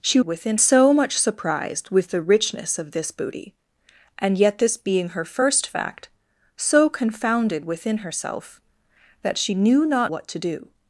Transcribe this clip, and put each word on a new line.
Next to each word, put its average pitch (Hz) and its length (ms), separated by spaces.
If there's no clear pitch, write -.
She - 220
within 214 360
so 269 340
much 285 240
surprised - 720
with 185 200
the 175 120
richness 190 560
of 160 140
this 160 180
booty, - 440
and 190 200
yet 202 200
this 226 180
being 185 340
her 170 140
first 269 440
fact, - 400
so 302 320
confounded 220 760
within 170 340
herself, - 640
that - 160
she - 160
knew 233 300
not 247 280
what - 200
to 165 120
do. 160 280